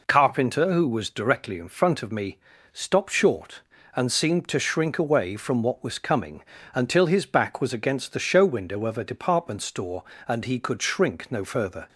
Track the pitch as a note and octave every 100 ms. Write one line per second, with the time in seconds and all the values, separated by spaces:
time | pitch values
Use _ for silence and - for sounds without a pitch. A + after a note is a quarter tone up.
0 | - C#3+ C3+ C3 B2+ - F3+ E3+ D#3 A2+
1 | G2 - G#2+ - - F2+ E2+ - F3+ D#3+
2 | G#2 G#2+ G2 - _ - _ - - F#3+
3 | G3+ - F#3+ F#2 - - _ _ - -
4 | B2+ - D#3+ F3 - C#3 - - D#3+ -
5 | D3+ D3 F2+ G#2 - B2+ A#2 B2 A#2+ -
6 | - D3 D#2+ D2+ - - - C3 B2 F3
7 | F3 F#3+ - C#3 G#2+ - B2+ A#2 C3+ C3+
8 | - - - F3+ F#3+ A#2 F2 G2+ A2 A2+
9 | G#2+ A#2+ - E3+ - G#2 - - F#2 F2+
10 | - - - A#2 A#2 B2 - A2 - -
11 | E3+ E2+ - A2+ F#2+ C3 G2 F2+ -